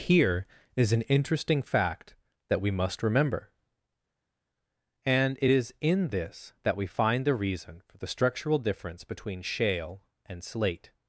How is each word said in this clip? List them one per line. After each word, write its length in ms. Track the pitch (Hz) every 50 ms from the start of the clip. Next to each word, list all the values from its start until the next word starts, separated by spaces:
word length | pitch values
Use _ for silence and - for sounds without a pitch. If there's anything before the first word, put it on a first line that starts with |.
Here 460 | - - 180 175 135 95 87 90 92 _ - _ _ _ _
is 160 | 127 123 104
an 120 | 113 113 113
interesting 580 | - 135 139 143 - 160 147 - - 160 143
fact 540 | 127 - - 113 - - 78 _ - - - _ _ _ _ _ _
that 120 | _ 104 95
we 120 | 98 101
must 320 | 95 92 92 92 - - -
remember. 480 | 110 107 131 151 143 - - - _ _ _ _ _ _ _ _ _ _ _ _ _ _ _ _ _ _ _ _ _ _ _ _ _ _ _ _ _ _ _ _
And 320 | 135 131 131 135 135 135 -
it 80 | 139 131
is 240 | 135 131 120 - - _
in 280 | - 156 180 196 190 135
this 440 | 104 92 82 82 - - - - _ _
that 160 | _ 110 95
we 80 | 98 98
find 400 | 92 - - 113 110 117 127 131
the 80 | 143 135
reason 480 | 107 101 98 95 90 - - 85 85 _
for 100 | _ -
the 100 | - -
structural 520 | 90 - - 127 127 - - - 151 156 147
difference 460 | 110 107 95 - - 87 82 - -
between 360 | - 104 - - 107 95 90
shale 640 | 90 - - - 120 104 92 87 80 80 92 98 _ _ _ _ _
and 180 | - 92 87 -
slate. 480 | - - 117 107 95 85 - - - _ _ _